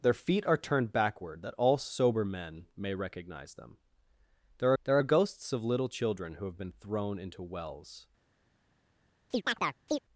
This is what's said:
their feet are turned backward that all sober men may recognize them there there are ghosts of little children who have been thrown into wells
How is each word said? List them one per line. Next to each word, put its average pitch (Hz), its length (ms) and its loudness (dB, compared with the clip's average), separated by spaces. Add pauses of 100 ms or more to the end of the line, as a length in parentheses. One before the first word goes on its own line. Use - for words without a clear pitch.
their 123 140 6
feet 190 320 0
are 165 100 4
turned 131 340 0
backward 90 520 0
that 110 140 -8
all 127 200 6
sober 120 480 2
men 87 400 -8 (100)
may 98 200 -4
recognize 90 580 -8
them - 240 -16 (800)
there 127 160 4 (100)
there 139 140 4
are 143 60 4
ghosts 156 500 2
of 117 100 -2
little 123 260 0
children 92 460 -2
who 101 100 -8
have 87 120 -8
been 92 160 -8
thrown 101 460 -4
into 92 240 -10
wells 82 640 -10 (2000)